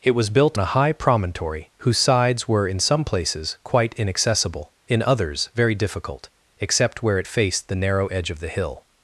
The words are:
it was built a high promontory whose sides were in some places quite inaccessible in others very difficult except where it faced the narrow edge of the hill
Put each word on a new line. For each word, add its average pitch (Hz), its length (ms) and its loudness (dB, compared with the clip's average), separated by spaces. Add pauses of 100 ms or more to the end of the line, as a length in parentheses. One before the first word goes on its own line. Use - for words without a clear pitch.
it 131 80 4
was 117 200 0
built 139 260 4
a 98 60 0
high 139 300 2
promontory 87 840 -2
whose 120 200 0
sides 123 500 2
were 104 180 2
in 95 140 -2
some 151 240 2
places 82 580 -4
quite 117 340 0
inaccessible 95 760 -2 (160)
in 113 140 2
others 98 520 0
very 117 200 2
difficult 95 560 -6 (300)
except - 420 -2
where 104 160 2
it 90 100 -4
faced - 420 -2
the 98 80 -4
narrow 98 320 0
edge 92 220 -4
of 82 80 -6
the 80 100 -10
hill 78 360 -6 (200)